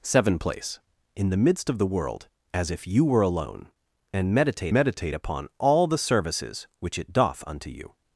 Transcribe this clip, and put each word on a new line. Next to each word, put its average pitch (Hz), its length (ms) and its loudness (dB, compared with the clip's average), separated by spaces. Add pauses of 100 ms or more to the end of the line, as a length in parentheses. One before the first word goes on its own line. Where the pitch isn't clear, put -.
Seven 101 360 2
Place - 400 -6 (380)
in 98 140 0
the 95 60 2
midst 151 340 2
of 117 80 -4
the 101 80 4
world 76 420 -4 (240)
as 87 180 -2
if 82 180 -8
you 113 180 4
were 127 160 4
alone, 80 480 -2 (440)
and 95 220 2
meditate 120 380 0
meditate 117 400 0
upon 73 340 -6 (120)
all 156 280 4
the 156 100 0
services 80 720 -2 (140)
which 87 180 -6
it 90 140 -10
doth 113 340 2
unto 76 220 -10
you. - 260 -14 (200)